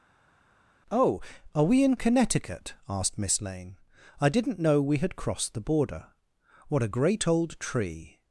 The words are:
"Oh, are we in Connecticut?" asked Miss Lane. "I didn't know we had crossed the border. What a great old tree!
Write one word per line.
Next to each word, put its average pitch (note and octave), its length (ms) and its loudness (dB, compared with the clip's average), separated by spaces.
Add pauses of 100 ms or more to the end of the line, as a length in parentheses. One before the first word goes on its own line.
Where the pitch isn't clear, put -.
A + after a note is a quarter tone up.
(920)
"Oh, G3 300 2 (340)
are D3+ 100 4
we B3+ 180 6
in C4+ 120 4
Connecticut?" A#3 800 0 (140)
asked G2 280 -2
Miss G2+ 240 -2
Lane. F#2 360 -10 (440)
"I C#3+ 80 4
didn't A3 300 0
know D3+ 220 4
we C#3+ 180 0
had F3+ 160 -2
crossed - 380 -6
the A2+ 80 -6
border. B2+ 520 -2 (560)
What C#3 140 0
a A2 60 -2
great C#3+ 420 0
old E3 320 0
tree! E2 600 -6 (100)